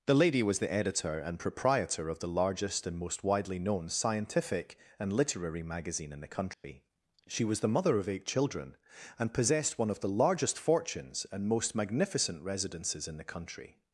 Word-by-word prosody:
The 140 - +7
lady 155 -4 +7
was 100 -3 +3
the - - -2
editor 95 -6 0
and 85 +1 -6
proprietor 80 -1 +1
of 80 0 -5
the 85 - -5
largest 95 +3 0
and 85 -2 -5
most 85 +1 -4
widely 100 -1 +1
known 90 -3 -2
scientific 115 - -1 0.2
and 100 -2 -3
literary 90 - 0
magazine 80 -2 -5
in 75 - -13
the - - -13
country. 95 -1 -7 0.4
She - - 0
was 110 -1 +1
the 110 - +2
mother 105 - +4
of 100 - -3
eight 95 -1 -3
children, 130 - -1 0.4
and 115 -1 -2
possessed 150 +4 +3
one 115 -2 +1
of 100 - -3
the - - -2
largest 135 - +3
fortunes 155 - 0
and 100 +1 -5
most 115 +1 +2
magnificent 110 - +1
residences 95 -5 -3
in 80 -1 -10
the 80 - -10
country. 85 -1 -12
100 Hz, 180 wpm, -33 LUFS, 85-115 Hz, 0.4 s, The